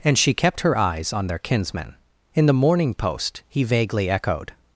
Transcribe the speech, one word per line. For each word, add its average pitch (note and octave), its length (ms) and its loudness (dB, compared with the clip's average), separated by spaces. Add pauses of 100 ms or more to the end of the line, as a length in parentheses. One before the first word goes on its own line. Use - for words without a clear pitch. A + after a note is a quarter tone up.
And D3 140 2
she - 160 2
kept - 280 0
her D#3+ 160 2
eyes E2+ 360 -2
on G2+ 140 -2
their E2+ 120 -4
kinsman. - 560 -4 (380)
"In D#3 120 4
the D3 80 6
Morning C#3+ 400 2
Post?" - 540 -6
he C#3 160 -2
vaguely A2 460 0
echoed. F#2 440 -2 (220)